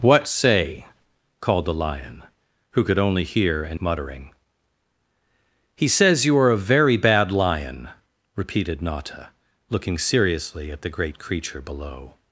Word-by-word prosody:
"What 135 +5 +6
say?" - - +1 0.5
called - - 0
the 85 - -2
lion, 75 -5 -7 0.5
who - - +2
could 95 - 0
only 95 -2 +1
hear 85 -5 -1
an 80 +1 -9
muttering. 70 -6 -6 1.4
"He - - 0
says 175 -9 +5
you 145 -1 +4
are 130 -2 +5
a 115 - +3
very 125 +4 +4
bad 105 -4 +4
lion," 75 -11 -2 0.5
repeated - - -4
Notta, 75 -5 -9 0.4
looking 85 -4 -4
seriously 75 -5 -1
at 75 - -13
the 90 - -6
great 80 -2 -6
creature - - -7
below. 70 -2 -14
85 Hz, 135 wpm, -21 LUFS, 75-105 Hz, 1.4 s, What